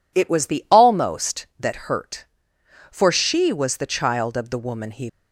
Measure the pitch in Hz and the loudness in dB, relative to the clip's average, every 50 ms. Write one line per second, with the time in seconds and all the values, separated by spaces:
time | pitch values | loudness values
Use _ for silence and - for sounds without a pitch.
0 | _ _ _ 185 180 - 165 160 139 - 156 - - _ 196 214 240 247 220 180 | _ _ _ 0 0 2 0 -2 -2 -2 -6 -6 2 _ 8 8 8 8 6 2
1 | 127 95 80 - - - - - - _ _ _ 123 117 - - - - 135 - | -2 -2 -4 -6 -8 -8 -8 -10 -14 _ _ _ -6 -6 -6 -6 -6 -4 -4 -4
2 | - _ - - - _ _ _ _ _ _ _ _ _ _ - - - - - | -4 _ -16 -18 -18 _ _ _ _ _ _ _ _ _ _ -20 -20 -20 -2 2
3 | 208 180 160 - - - - 339 370 339 220 147 139 131 - - 143 - - - | 2 2 2 2 -2 0 0 0 0 0 0 -2 -2 -4 -4 -6 -6 -8 -4 -2
4 | - 131 120 120 113 120 117 127 117 120 127 120 113 123 120 113 110 107 107 - | 0 0 0 0 -2 -2 -4 -6 -6 -4 -8 -6 -6 -8 -8 -8 -10 -12 -10 -10
5 | 131 113 _ _ _ _ | -12 -12 _ _ _ _